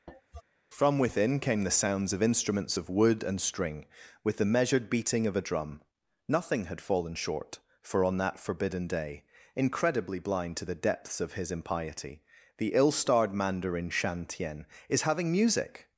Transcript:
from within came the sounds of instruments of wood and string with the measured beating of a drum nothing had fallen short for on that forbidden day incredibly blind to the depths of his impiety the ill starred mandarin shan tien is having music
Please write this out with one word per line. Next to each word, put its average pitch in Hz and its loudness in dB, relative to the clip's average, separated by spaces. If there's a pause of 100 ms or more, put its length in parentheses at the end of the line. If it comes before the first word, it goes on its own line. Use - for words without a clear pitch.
(720)
from 143 2
within 120 2
came 107 0
the 87 2
sounds 98 0
of 95 2
instruments 104 2
of 87 -4
wood 107 4
and 95 0
string 76 -4 (360)
with 107 0
the 107 2
measured 123 2
beating 113 0
of 95 -2
a 98 2
drum 76 -4 (480)
nothing 139 0
had 82 -8
fallen 82 0
short - -6 (220)
for 95 2
on 92 2
that 95 -2
forbidden 90 -2
day 78 -6 (320)
incredibly 127 -2
blind 87 -2
to 87 -6
the 87 -4
depths - -2
of 87 -4
his 87 -6
impiety 80 -6 (380)
the 110 0
ill 139 6
starred 113 2
mandarin 92 -2
shan 87 -2
tien 76 -8 (220)
is 147 2
having 165 0
music - 0 (100)